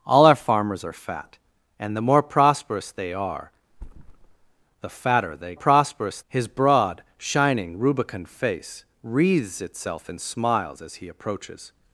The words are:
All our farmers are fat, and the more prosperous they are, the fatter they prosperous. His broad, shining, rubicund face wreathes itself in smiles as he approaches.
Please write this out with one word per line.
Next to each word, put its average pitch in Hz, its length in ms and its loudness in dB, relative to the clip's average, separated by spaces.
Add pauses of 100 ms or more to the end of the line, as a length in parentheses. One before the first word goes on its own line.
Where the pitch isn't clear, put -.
All 135 200 8
our 151 100 10
farmers 104 480 -2
are 82 100 -10
fat, - 440 -12 (420)
and 104 160 -8
the 110 60 -4
more 139 220 6
prosperous 139 680 0
they 90 220 -8
are, 90 380 -6 (1300)
the 92 80 -12
fatter 107 480 0
they 87 180 -14
prosperous. 139 720 2
His 123 200 -2
broad, 127 560 2 (140)
shining, 117 640 -2
rubicund 120 500 -2
face - 560 -8 (180)
wreathes 131 580 0
itself 87 480 -10
in 87 100 -12
smiles 104 600 -2
as 80 140 -16
he 90 120 -14
approaches. 90 640 -10 (240)